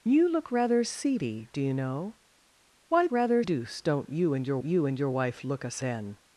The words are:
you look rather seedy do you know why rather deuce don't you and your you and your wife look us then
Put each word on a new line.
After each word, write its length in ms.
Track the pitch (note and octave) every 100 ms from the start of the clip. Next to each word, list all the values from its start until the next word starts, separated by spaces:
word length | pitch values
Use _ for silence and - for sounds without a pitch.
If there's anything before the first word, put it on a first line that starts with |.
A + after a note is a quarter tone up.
you 260 | A3+ C#4+ F4
look 220 | E4 -
rather 320 | A#3+ A#3+ A#3+
seedy 640 | A#3 - C#4+ B3+ B2 A2 A2
do 80 | -
you 120 | C#3
know 420 | C3+ C3 C3+ G3 - _ _ _ _ _ _ _
why 180 | E4+ F4
rather 320 | A#3+ A#3+ A#3+
deuce 400 | A#3 D3 A2+ -
don't 280 | E3+ D3 -
you 240 | D3+ F3
and 140 | C3+ C3
your 120 | C3+
you 240 | C3+ F3+
and 140 | C#3+ C3+
your 120 | C#3+
wife 340 | C3 B2+ -
look 200 | B2+ C#3
us 180 | B2+ -
then 380 | C3 A#2 G2+ G#2 _